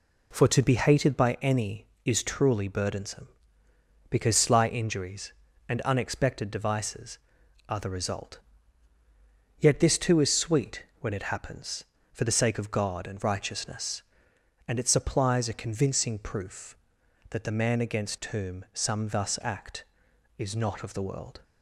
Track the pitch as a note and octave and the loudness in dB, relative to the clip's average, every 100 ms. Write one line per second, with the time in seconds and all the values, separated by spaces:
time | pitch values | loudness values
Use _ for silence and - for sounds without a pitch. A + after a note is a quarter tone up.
0 | _ _ _ - C3+ - C3 A#2+ - D3 | _ _ _ 4 6 6 4 4 6 6
1 | D3+ B2 B2 B2 C3+ C3 G#2 G#2 - _ | 6 4 0 2 0 2 0 -6 -14 _
2 | - A2+ - - C#3 A2 G2 G#2 G2+ G2+ | -2 0 -2 2 2 2 0 0 -2 -2
3 | G2+ - - _ _ _ _ _ _ _ | -8 -12 -18 _ _ _ _ _ _ _
4 | _ A#2+ A#2+ G#2+ - A#2 A2+ A#2+ A2 G2+ | _ 0 2 2 6 6 4 0 -4 -4
5 | F2+ G2 - _ _ _ - A#2+ - B2+ | -8 -12 -16 _ _ _ -6 -4 0 0
6 | A2 - C3 - G#2 G#2 G#2+ G#2+ - - | 0 0 0 0 -6 -4 -2 -2 -4 -10
7 | A2+ - _ _ _ _ - G#2+ G2 F#2 | -16 -18 _ _ _ _ -8 -6 -4 -4
8 | - F#2 - - _ _ _ _ _ _ | -4 -6 -10 -20 _ _ _ _ _ _
9 | _ _ _ _ _ _ D3+ C3+ E3+ - | _ _ _ _ _ _ 4 6 4 4
10 | - E3 C#3+ - - D#3 G#2 - - _ | 4 4 4 0 2 0 0 -12 -18 _
11 | A#2 G2+ - G2+ - - - - - _ | -6 -4 -6 -6 -8 -14 -12 -12 -14 _
12 | _ - A#2 - A#2+ G#2+ G#2 G#2+ G2+ F2 | _ -4 0 2 2 0 -4 -2 -2 -4
13 | F#2+ F#2+ A2 G2 - G#2 - - - - | -10 -4 -2 -2 -4 -8 -10 -10 -8 -8
14 | _ _ _ _ _ _ - A#2+ A2+ - | _ _ _ _ _ _ -6 -2 2 2
15 | - D3 B2+ B2 A#2 - A#2 G#2+ C#3 C3 | 2 2 4 2 0 -4 -6 0 2 2
16 | - G#2+ - A2 - - - - _ _ | -2 -4 -6 -6 -8 -12 -18 -20 _ _
17 | _ _ - A2+ A2+ A2 A2+ A#2+ A#2 A2 | _ _ -10 -6 -4 0 2 0 0 -2
18 | G2+ - - A2 F#2 F#2 - - - G#2+ | -4 -8 -6 -6 -6 -8 -12 -4 -2 -2
19 | A2 G#2 G2 - A#2+ G#2 - - - _ | -2 -2 -2 -4 -4 -6 -10 -16 -18 _
20 | _ _ _ - G#2 A2 A2 - G2+ - | _ _ _ -10 -6 -2 -2 -4 -8 -6
21 | G2 E2 D#2+ - _ _ | -6 -8 -12 -16 _ _